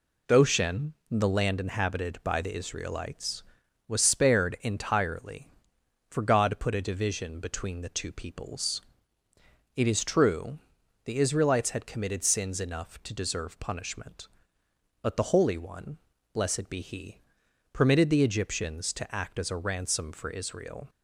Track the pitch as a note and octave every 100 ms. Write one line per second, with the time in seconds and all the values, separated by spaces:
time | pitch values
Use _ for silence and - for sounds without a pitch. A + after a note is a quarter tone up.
0 | _ _ - B2 C#3+ - F2 F#2+ D3+ -
1 | _ A2+ G2+ G2 G2+ F#2+ F#2 G#2+ F#2+ F#2
2 | F2 E2+ F#2 E2 F#2 F#2 F2+ F2 F2+ E2
3 | E2 - - - - _ _ _ - G#2+
4 | - - C#3 A2+ F2+ E2 A#2 G2+ - G#2+
5 | F2+ E2 G2 - - _ _ _ _ _
6 | _ - A2 G#2+ G#2 G#2 - G#2 F#2+ F#2+
7 | G#2+ G2 E2+ E2 F#2 - G2 F2 E2+ -
8 | D#2+ - F2+ - - - - - _ _
9 | _ _ _ _ _ _ _ - A#2 G#2+
10 | - E3 B2+ E2 - D3+ _ _ _ _
11 | - B2 C3+ D3+ D3+ B2 - A#2 - A#2
12 | G2+ G2 - - F#2+ F2+ F2+ E2 E2 -
13 | - G#2+ F2+ F2+ D#2+ - - G2 - -
14 | - - - _ _ _ _ _ _ _
15 | A2 - G#2+ F3 D#3 E2+ F2+ F#2 - D3+
16 | _ _ _ A2 F#2 - F#2+ F#2 - F#2
17 | F2+ - _ _ _ _ _ - C3 C#3+
18 | D#3+ D3+ C3+ G#2 F#2+ - E2+ D#2 - -
19 | - G#2 F2+ - F2 F2+ G2 F#2 F2+ -
20 | D#2+ - D#2+ F#2+ F2+ F2+ E2 - C#3 _